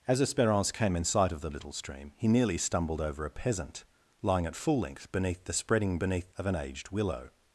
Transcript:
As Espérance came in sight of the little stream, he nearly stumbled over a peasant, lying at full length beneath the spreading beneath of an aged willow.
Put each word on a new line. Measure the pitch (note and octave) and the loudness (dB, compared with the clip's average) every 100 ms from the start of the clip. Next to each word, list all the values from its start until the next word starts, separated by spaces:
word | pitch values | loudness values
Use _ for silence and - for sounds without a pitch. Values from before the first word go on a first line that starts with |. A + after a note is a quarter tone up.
| - | 0
As | B2+ | 2
Espérance | C3+ - A2+ G2+ F#2+ | 2 4 4 4 2
came | - G#2+ | 0 2
in | F2 | 2
sight | E2+ G#2+ F#2 | 2 2 2
of | D#2+ | 0
the | D#2+ | -6
little | C#2+ D2 | -8 -10
stream, | - - C#2 D2 | -12 -12 -12 -14
he | - A2+ | 0 4
nearly | A#2+ A#2 F2 | 6 4 0
stumbled | - F2+ D#2+ D#2+ | 0 0 0 0
over | D2+ D2 | -2 -2
a | D2+ | -8
peasant, | - B2+ F#2+ C#2 - - _ _ _ | -4 -2 -2 -6 -12 -18 _ _ _
lying | G#2 F#2 E2 | 0 2 0
at | |
full | - - C#3+ | -2 0 0
length | D2+ C#2 - | -2 -8 -6
beneath | G2 F#2 F2 | -2 -2 -2
the | - | -4
spreading | - - A2 G2+ F2 | -6 2 2 2 0
beneath | F#2+ F2+ - - | 0 -2 -4 -6
of | |
an | F#2+ F2 | -2 -2
aged | C#2 C2+ - | -4 -10 -6
willow. | G2 G2+ B1+ B1+ _ _ | -2 -2 -4 -10 _ _